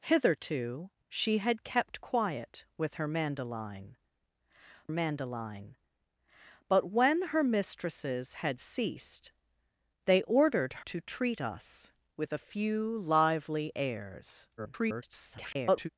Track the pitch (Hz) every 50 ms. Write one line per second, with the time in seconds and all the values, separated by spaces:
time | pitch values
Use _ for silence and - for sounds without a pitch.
0 | - - 320 311 - 202 156 _ - - 160 131 120 120 120 143 175 190 _ _
1 | _ _ - - - 220 214 214 190 240 240 226 _ - - 247 - _ - -
2 | - - - 240 220 185 151 120 113 _ - - - _ _ - 160 147 - -
3 | 156 147 156 165 160 147 143 135 127 120 120 113 110 104 101 98 98 101 120 _
4 | _ _ _ _ _ _ _ _ _ _ _ - - - - - _ - 156 170
5 | 165 156 151 143 139 123 123 117 113 110 104 101 101 104 - _ _ _ _ _
6 | _ _ _ _ _ _ _ - - - - _ _ _ 190 190 - 175 202 233
7 | 247 277 311 339 370 320 - 320 302 254 226 202 196 - - - - 170 - -
8 | - 143 127 123 127 - - - - 151 135 - - - - - 233 165 - 135
9 | - - - - - - _ _ _ _ _ _ _ _ _ _ _ _ _ _
10 | _ - 185 185 - - 220 262 302 311 - 180 131 131 - - - - - 170
11 | - - - - 254 247 226 - 139 113 95 101 - - - - - - _ _
12 | _ _ _ - 151 - 151 147 - - - 208 208 214 214 214 220 220 226 220
13 | 185 156 156 156 156 160 160 156 - - 156 156 151 151 - - 139 131 117 104
14 | 101 98 92 - - - - - - _ _ - 110 - - - 226 220 113 120
15 | - - - - - - - - - - - 143 123 117 190 - - 160 _